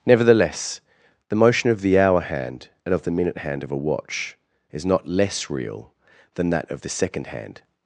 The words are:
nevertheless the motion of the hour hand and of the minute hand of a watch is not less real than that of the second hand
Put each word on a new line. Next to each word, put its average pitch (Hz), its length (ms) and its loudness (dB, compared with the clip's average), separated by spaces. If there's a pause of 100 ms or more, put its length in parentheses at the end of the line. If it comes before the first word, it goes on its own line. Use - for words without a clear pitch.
nevertheless 117 760 4 (480)
the 104 60 -4
motion 117 340 4
of 107 120 0
the 95 180 4
hour 95 220 4
hand 64 480 -8 (160)
and 92 80 0
of 85 100 -2
the 87 80 -4
minute 87 280 -2
hand 69 260 -6
of 67 80 -8
a 71 40 -4
watch - 600 -6 (340)
is 80 160 -8
not 92 220 0
less 98 420 -2
real 57 420 -8 (440)
than 87 140 0
that 82 200 -2
of 71 140 -10
the - 60 -8
second - 400 -4
hand 53 340 -14 (220)